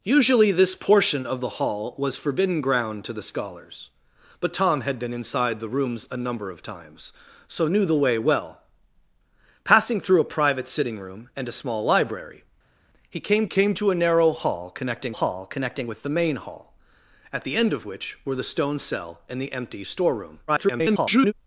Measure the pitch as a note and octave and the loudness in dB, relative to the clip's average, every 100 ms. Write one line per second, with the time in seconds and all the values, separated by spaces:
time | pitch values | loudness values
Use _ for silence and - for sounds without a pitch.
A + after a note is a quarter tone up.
0 | F#3 C#4+ A#3+ B3 G#3+ F3 F#3 - - G#3 | 2 4 6 6 6 6 2 2 4 6
1 | - C#3 B2 B2+ A#2+ - C3+ G#2 A2 - | 6 2 -4 -4 -4 -2 -2 -2 -6 -4
2 | C#3 - D3 C3 F#3+ E3+ C3+ B2+ A2+ G#2+ | -4 -2 -2 0 0 0 2 0 0 -6
3 | G2+ G#2+ - C3+ G2+ F2 - - - _ | -8 -6 -6 -6 -8 -10 -16 -18 -20 _
4 | _ _ _ - F3 - F#3+ D3 A#2+ B2+ | _ _ _ -4 -4 2 2 2 -2 -4
5 | A#2+ A#2+ A#2 C3 B2 A2 A2 C3 C3 A2+ | -6 -4 -4 0 0 -2 -4 -2 -2 -4
6 | - B2 B2 A#2+ G2 E2+ - F2+ D#2+ - | -8 -6 -4 -4 -8 -10 -12 -14 -16 -18
7 | - _ - - _ - D#3+ G3+ F3+ D#3 | -20 _ -20 -20 _ -2 2 2 4 4
8 | C3+ A2+ B2 C3 E2+ - _ _ _ _ | 4 2 2 0 -2 -16 _ _ _ _
9 | _ _ _ _ _ _ - G#3+ G#3 A3 | _ _ _ _ _ _ 4 4 4 -2
10 | - F3+ C#3 - D3 C3 B2+ - C3 G#2+ | 4 4 4 0 0 0 -2 -2 -2 -4
11 | F#2+ F#2+ B2 - B2 - C3 A2 A2+ F#3+ | -10 -14 -14 -10 -6 -4 -4 -2 2 2
12 | C3+ G2+ D#2+ - _ _ _ _ _ _ | 0 -6 -12 -18 _ _ _ _ _ _
13 | _ E3+ - G#3+ G#3+ F#3+ G3+ F#3+ G#3 F3+ | _ -12 0 0 2 2 2 2 0 2
14 | E3+ E3 E3 D3+ D3+ F2+ F2+ - B2+ A#2 | 4 6 4 2 -2 -2 -8 -6 -6 -4
15 | B2 A2 C3+ F#2 F#2+ C#3 B2+ - A#2+ G#2+ | -6 -2 -2 -2 -8 -6 -4 -4 -8 -6
16 | C#3+ D#3+ E3+ B2 - E2 - _ _ _ | -4 0 0 -2 -8 -14 -18 _ _ _
17 | _ _ - C3 C3+ E3+ A3+ C3+ G#2 F#2+ | _ _ -10 -8 -4 0 0 0 -4 -6
18 | - - C#3 C3 - - C#3+ D3 - A2 | -8 -6 -6 -4 -2 -2 -2 -2 -2 -4
19 | E2+ E2+ - B2+ C3+ C3 B2 G2+ G2 - | -8 -16 -10 -8 -6 -8 -8 -8 -8 0
20 | F3 A#2 E2+ D#2 - D3+ G3 B2 D#3+ G#3 | 0 0 -6 -14 -2 2 2 2 2 2
21 | B2 A#3+ C#4 - | 4 6 4 2